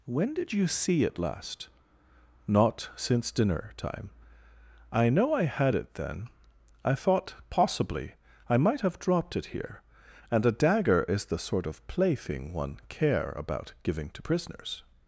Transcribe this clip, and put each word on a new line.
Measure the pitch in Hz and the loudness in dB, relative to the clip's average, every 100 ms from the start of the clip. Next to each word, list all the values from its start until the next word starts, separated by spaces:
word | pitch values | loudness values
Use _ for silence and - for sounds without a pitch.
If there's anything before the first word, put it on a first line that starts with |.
"When | - 123 233 | -4 -2 0
did | 311 - | -2 -4
you | 202 185 | 0 0
see | - - 170 | 0 2 2
it | 101 - | 2 0
last?" | 82 - - - - _ _ _ _ - - _ - | -4 -4 -12 -14 -16 _ _ _ _ -20 -20 _ 2
"Not | 104 113 - - | 4 4 2 -14
since | - - 120 - | -10 0 0 0
dinner | - 104 80 - - | 0 2 0 -6 -8
time. | - - 98 - - - - - - - - | -8 -8 -12 -18 -20 -20 -20 -20 -20 -20 -4
I | 117 117 | 2 4
know | 143 269 | 4 2
I | 302 | 2
had | 160 - 139 | 0 2 2
it | 98 - | 0 -4
then. | - 73 87 113 _ - _ _ _ | -8 -6 -6 -12 _ -20 _ _ _
I | - | -2
thought | 135 - 190 - - - | 0 2 2 0 -18 -4
possibly | - 180 - - 73 67 - _ - - | 2 2 2 -2 -4 -8 -14 _ -20 0
I | 120 | 2
might | 180 285 | 2 2
have | 185 - | -4 -2
dropped | - 180 - - | 0 0 0 -6
it | - | -6
here, | - - - _ _ - - - | -8 -10 -12 _ _ -20 -20 0
and | 113 117 | 2 4
a | |
dagger | 110 151 220 165 90 | 4 2 4 4 4
is | - 101 - | 4 -2 -2
the | 82 | -6
sort | - 98 80 | -2 -2 -2
of | 76 - | -10 -8
plaything | - 190 139 - 69 73 | 0 0 0 -4 -6 -6
one | 85 69 71 - | -6 -6 -8 -16
care | - 156 101 - | -2 0 0 -2
about | - 76 67 - - | -6 -6 -6 -8 -6
giving | - 78 73 | -4 -4 -6
to | - | -10
prisoners." | - 170 - - - - - _ | -4 -4 -4 -12 -12 -12 -16 _